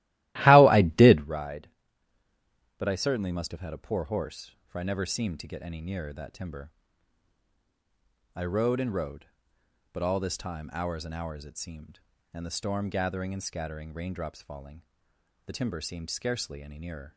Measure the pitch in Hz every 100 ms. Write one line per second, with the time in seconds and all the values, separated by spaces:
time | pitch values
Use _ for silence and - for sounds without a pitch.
0 | _ _ _ - - 143 139 107 87 -
1 | 120 82 71 76 73 76 - _ _ _
2 | _ _ _ _ _ _ _ _ 98 92
3 | 143 123 95 87 85 76 90 76 - 101
4 | 80 107 71 - - _ _ 87 92 98
5 | 92 - 110 78 76 82 82 82 85 95
6 | 76 73 73 - 92 73 71 _ _ _
7 | _ _ _ _ _ _ _ _ _ _
8 | _ _ _ 92 87 101 117 127 127 95
9 | 73 73 - _ _ _ _ _ _ 85
10 | 87 95 92 - 92 82 76 80 87 82
11 | 80 82 82 73 71 - - 80 76 -
12 | _ _ _ 85 85 - 104 101 101 95
13 | 92 92 95 98 - - 80 78 78 78
14 | 87 87 78 - - 73 69 78 _ _
15 | _ _ _ _ - - 120 85 - 85
16 | 82 - 123 123 - 71 73 73 85 76
17 | 69